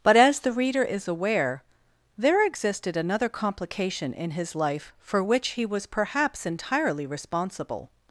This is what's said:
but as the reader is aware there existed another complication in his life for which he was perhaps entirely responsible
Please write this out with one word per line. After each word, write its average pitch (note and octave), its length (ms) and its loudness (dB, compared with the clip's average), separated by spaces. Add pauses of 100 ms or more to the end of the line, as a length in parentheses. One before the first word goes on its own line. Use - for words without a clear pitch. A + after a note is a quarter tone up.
but G#3+ 140 8
as C4+ 220 8
the B3+ 120 0
reader B3+ 320 0
is G3 240 -4
aware E3+ 560 0 (540)
there E4+ 280 4
existed G3+ 520 -2
another G3 320 0
complication F#3 840 -4
in E3+ 180 -6
his E3 240 -6
life D3+ 440 -2
for G3 240 -2
which A#3+ 260 0
he A#3+ 160 -2
was G3+ 200 -4
perhaps - 600 -2
entirely E3+ 600 -2
responsible D3 880 -6 (180)